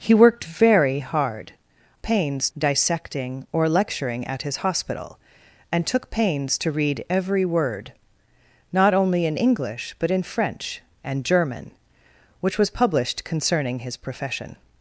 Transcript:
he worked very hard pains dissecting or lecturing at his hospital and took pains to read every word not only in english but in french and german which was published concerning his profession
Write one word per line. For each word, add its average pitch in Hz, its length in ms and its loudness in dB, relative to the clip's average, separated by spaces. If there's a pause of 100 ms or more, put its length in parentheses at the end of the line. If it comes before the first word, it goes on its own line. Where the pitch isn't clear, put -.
he 226 120 8
worked 226 300 6
very 165 560 4
hard 127 500 -4 (500)
pains 151 560 0
dissecting 139 920 -2
or 160 160 2
lecturing 143 580 0
at 131 180 -6
his 143 200 -6
hospital - 560 -4 (500)
and 170 160 0
took - 240 -2
pains 151 500 -2
to 160 120 -2
read 147 380 -2
every 190 340 0
word 143 480 -2 (800)
not 190 220 4
only 180 320 2
in 156 100 0
english 143 640 0
but 165 140 -2
in 185 100 2
french - 600 -6 (200)
and 135 220 -4
german 165 460 0 (680)
which 185 200 -2
was 208 100 4
published 165 560 0
concerning 147 540 -2
his 120 180 -10
profession - 600 -8 (240)